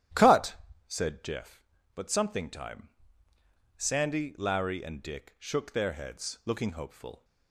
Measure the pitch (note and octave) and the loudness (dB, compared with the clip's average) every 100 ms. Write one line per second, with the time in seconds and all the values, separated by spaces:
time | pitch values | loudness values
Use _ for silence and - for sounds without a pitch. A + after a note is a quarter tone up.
0 | _ - G#3 B2 - - - - _ - | _ 8 10 10 6 -12 -20 -20 _ -2
1 | E2 D2 - C#2 - - _ _ _ - | -2 -2 -8 -8 -10 -20 _ _ _ -12
2 | G2 G3+ G#3 A2 D#2 - A#1 A1+ - _ | -2 0 0 -2 -6 -10 -12 -12 -18 _
3 | - _ _ _ _ _ _ _ - C#3 | -20 _ _ _ _ _ _ _ -2 0
4 | D3+ D3+ D3+ - G2+ G2 F#2 F#2 - D2+ | 0 0 -4 -2 0 2 0 -2 -6 -8
5 | D#2 C#2 - _ - D3 - A#2 G2+ D2+ | -8 -10 -12 _ -2 -2 0 -2 0 -2
6 | C2+ - - - - A2+ A2 D#2+ C#2+ - | -10 -10 -10 -8 -4 -2 -2 -4 -10 -12
7 | B1 - _ _ _ | -14 -14 _ _ _